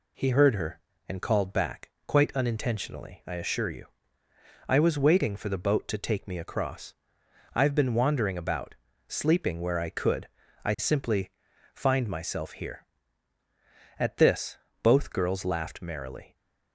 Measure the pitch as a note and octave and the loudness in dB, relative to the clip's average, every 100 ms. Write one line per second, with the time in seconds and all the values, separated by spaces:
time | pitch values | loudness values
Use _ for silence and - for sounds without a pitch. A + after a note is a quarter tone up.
0 | _ _ C3+ B2 C#3+ G#2 D#2+ - _ _ | _ _ 0 6 4 4 -4 -8 _ _
1 | - F#2+ - G#2+ F#2+ G2 D#2+ - - _ | -8 -8 2 2 2 0 -2 -4 -18 _
2 | - D3 C#3+ C3+ B2 A2+ B2+ A2 - D2+ | 0 2 2 0 -2 -2 -2 -4 -6 -10
3 | G#1+ F#2 - F2 E2+ - G#2 C2 - _ | -12 -14 -8 -6 -4 -2 -4 -6 -14 _
4 | _ _ _ _ - - - C3+ E3 D3 | _ _ _ _ -20 -16 0 2 4 4
5 | C#3 F3+ B2 G2+ G2+ F#2+ G2 G#2 - G#2 | 4 4 2 -4 -4 -2 2 0 0 -6
6 | - G#2+ - F2+ E2 - D#2 - - _ | -2 -4 -2 -6 -4 -4 -4 -6 -16 _
7 | _ _ _ _ _ - D3 C#3+ C3 A2+ | _ _ _ _ _ 0 2 2 2 2
8 | C3+ D3 G2+ F2+ E2+ D2+ - - _ _ | 2 2 0 -2 -4 -4 -6 -18 _ _
9 | _ - D3 E3+ F#2+ E2 F2 F2 E2+ - | _ -2 2 2 0 -2 -2 -2 -2 0
10 | A#2+ C#2+ - _ _ _ - G#2+ - D3 | 0 0 -4 _ _ _ -4 -2 0 0
11 | C3 G#2 F#2 _ _ _ _ - C3+ C3 | 0 -2 -2 _ _ _ _ -2 0 0
12 | A2 E2 E2+ E2+ D#2+ - D2+ - _ _ | -2 -4 -6 -6 -8 -8 -10 -10 _ _
13 | _ _ _ _ _ _ _ _ - - | _ _ _ _ _ _ _ _ -20 -6
14 | B2 - D3+ F2+ - - _ _ - C#3 | -6 4 4 4 -8 -12 _ _ 4 6
15 | - - F2+ F#2+ F#2 E2+ D#2+ - E2+ D2+ | 4 -2 0 0 -2 -2 -4 -8 -8 -8
16 | C2 B1 - _ _ _ _ | -8 -10 -16 _ _ _ _